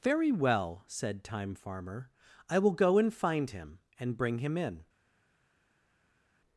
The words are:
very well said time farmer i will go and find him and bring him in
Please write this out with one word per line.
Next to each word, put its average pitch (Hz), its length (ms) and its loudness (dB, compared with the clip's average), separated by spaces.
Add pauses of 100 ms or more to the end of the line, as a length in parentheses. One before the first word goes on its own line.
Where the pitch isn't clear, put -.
very 302 280 2
well 110 560 2
said 101 360 -6
time 101 300 -6
farmer 95 560 -10 (400)
i 170 80 0
will 196 160 4
go 185 240 6
and 220 160 4
find 160 340 0
him 90 340 -12 (180)
and 123 180 -4
bring 117 220 0
him 147 180 -4
in 98 260 -6 (1700)